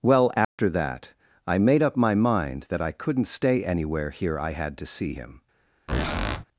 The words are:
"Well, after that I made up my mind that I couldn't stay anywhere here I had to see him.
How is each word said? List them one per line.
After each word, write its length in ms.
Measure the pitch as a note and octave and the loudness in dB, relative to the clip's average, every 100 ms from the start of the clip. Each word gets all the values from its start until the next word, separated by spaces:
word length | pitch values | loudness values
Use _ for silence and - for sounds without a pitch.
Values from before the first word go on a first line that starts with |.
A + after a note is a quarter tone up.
"Well, 280 | A#2 C3 B2 | 6 4 4
after 340 | - G#2+ - G#2 | 2 0 2 0
that 440 | E2+ D2 B1+ - _ _ _ | 2 -2 -6 -14 _ _ _
I 120 | - F#2 | -2 2
made 260 | A2 D3 | 4 4
up 120 | D3 | 2
my 200 | B2+ A2+ | 2 2
mind 500 | G2+ A#2+ G#2+ C#2+ C2+ - | 4 2 2 -2 -8 -6
that 120 | E2+ | -4
I 100 | D#2+ | -4
couldn't 340 | - - C3 | -4 -4 -2
stay 380 | A2+ - C3+ B2+ | -2 -2 0 0
anywhere 460 | F#2 F2 D#2 D#2 D2+ | 0 -2 -2 -2 -4
here 300 | - F2+ D2+ | -4 -4 -2
I 120 | D#2 | -4
had 260 | D#2 D2+ D2 | -6 -8 -8
to 60 | |
see 280 | D2+ - E2 | -12 -6 -6
him. 300 | B1+ A#1+ B1+ _ _ _ _ - C2 D#2 E2+ - - - | -6 -12 -20 _ _ _ _ -4 -2 -2 -2 -4 -4 -8